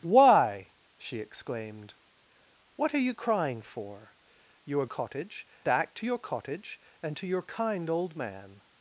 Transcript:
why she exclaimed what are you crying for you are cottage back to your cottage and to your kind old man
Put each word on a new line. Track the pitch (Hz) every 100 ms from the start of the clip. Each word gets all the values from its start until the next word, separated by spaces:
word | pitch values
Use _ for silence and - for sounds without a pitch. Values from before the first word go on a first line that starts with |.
why | 165 233 277 190 120 101 92 _ _ _
she | - 117
exclaimed | 107 - - 117 110 107 104 - _ _ _ _ _ _ _
what | - 302
are | 294
you | 254
crying | 233 - 208 151 117
for | - - 202 101 110 _ _ - - _
you | - 143
are |
cottage | 131 - 117 135 190 - - -
back | - 127 - -
to | 226
your | 240
cottage | - 120 - 127 - - - -
and | 156 151
to | 185
your | 185
kind | - - 226 196 165
old | 165 180 156
man | 117 98 98 101 _ _